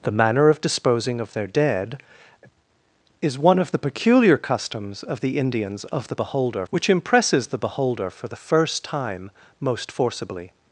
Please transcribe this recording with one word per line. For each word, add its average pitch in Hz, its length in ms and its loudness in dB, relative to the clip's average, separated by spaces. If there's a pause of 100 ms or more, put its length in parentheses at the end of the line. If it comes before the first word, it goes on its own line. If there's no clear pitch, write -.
The 120 80 0
manner 113 380 6
of 151 120 2
disposing 120 580 0
of 113 140 -8
their 104 140 -4
dead 120 500 0 (1200)
is 135 160 -2
one 180 220 4
of 180 120 -2
the - 60 -2
peculiar 220 600 4
customs 104 680 -6
of 143 180 -6
the 131 160 -2
Indians 113 480 -2
of 139 220 -6
the 120 80 -6
beholder 113 560 -2
which 180 200 -2
impresses 185 580 2
the - 100 -6
beholder 113 520 -2
for - 180 -14
the 147 80 -10
first - 480 0
time 98 460 -8 (300)
most 127 300 -4
forcibly. 95 640 -4 (200)